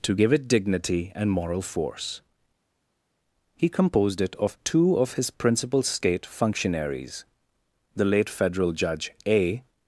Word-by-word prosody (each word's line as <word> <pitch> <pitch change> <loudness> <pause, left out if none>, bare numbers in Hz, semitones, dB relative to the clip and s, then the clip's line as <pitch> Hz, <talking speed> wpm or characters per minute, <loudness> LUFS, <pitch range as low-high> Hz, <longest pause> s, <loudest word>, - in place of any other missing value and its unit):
To 100 - +1
give 105 +5 +4
it 150 -4 +3
dignity 95 -6 0
and 105 0 -1
moral 90 -1 -1
force, 95 - -5 1.3
he 170 - +1
composed 100 - +2
it 95 0 -2
of 105 - -3
two 175 +3 +4
of 125 0 +1
his 130 0 -1
principal 120 +2 +1
State 90 -5 0
functionaries, 80 - -3 0.7
the 105 - +1
late 100 +2 +3
Federal 90 -2 0
judge, 80 -1 -3
A. 105 +2 +2
100 Hz, 135 wpm, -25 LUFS, 90-120 Hz, 1.3 s, give